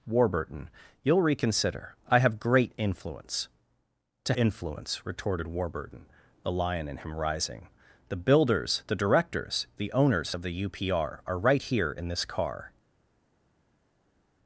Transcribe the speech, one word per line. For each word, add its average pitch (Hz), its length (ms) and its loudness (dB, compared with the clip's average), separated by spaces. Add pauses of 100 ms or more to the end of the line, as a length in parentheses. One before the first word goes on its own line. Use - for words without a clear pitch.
"Warburton! 90 640 0 (340)
You'll 170 180 4
reconsider. 127 720 0 (140)
I 123 100 6
have 117 200 4
great 123 380 4
influence" 90 720 -4 (760)
"To 131 80 2
influence!" 107 720 0
retorted 90 440 -4
Warburton, 82 580 -6 (380)
the 92 80 -2
lion 87 360 -2
in 71 100 -8
him 78 180 -8
rising. 78 520 -4 (400)
"The 101 80 -4
builders 117 680 2
the 107 100 -2
directors 101 680 0 (120)
the 104 140 -4
owners 110 440 2
of 87 80 -6
the 90 100 -4
U. 95 160 -4
P. 95 240 -4
R. 80 340 -2
are 92 120 -2
right 123 240 2
here 90 300 0
in 85 180 -6
this - 160 -4
car. 65 480 -6 (1700)